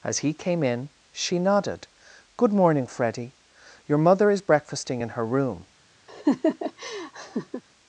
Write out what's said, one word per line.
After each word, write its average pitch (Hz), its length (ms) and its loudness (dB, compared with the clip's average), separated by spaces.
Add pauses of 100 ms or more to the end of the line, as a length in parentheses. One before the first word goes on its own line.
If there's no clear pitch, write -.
As 113 160 -4
he 147 140 -2
came 175 300 -2
in 123 260 -2 (220)
she - 260 -4
nodded. 190 500 0 (480)
"Good 240 160 2
morning, 165 360 4
Freddy. 120 480 -4 (520)
Your 147 120 2
mother 190 320 6
is 202 100 0
breakfasting 147 640 0
in 117 80 -4
her 113 160 -4
room. 113 400 -2 (2250)